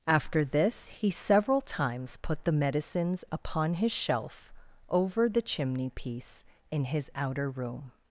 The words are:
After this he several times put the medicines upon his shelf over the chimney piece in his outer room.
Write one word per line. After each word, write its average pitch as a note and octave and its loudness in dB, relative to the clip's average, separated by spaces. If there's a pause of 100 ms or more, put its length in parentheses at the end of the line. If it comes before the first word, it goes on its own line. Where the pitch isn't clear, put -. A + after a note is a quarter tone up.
After D#3 2
this D3+ 2
he - 0
several G#3+ 4
times B2+ -4
put - -2
the E3+ 4
medicines D3+ 0
upon D#3+ -2
his A3 2
shelf - -2 (380)
over F#3+ 2
the A3+ 2
chimney C3 -2
piece - -8 (280)
in D3 0
his C#3 -2
outer C#3 -2
room. B2+ -6 (180)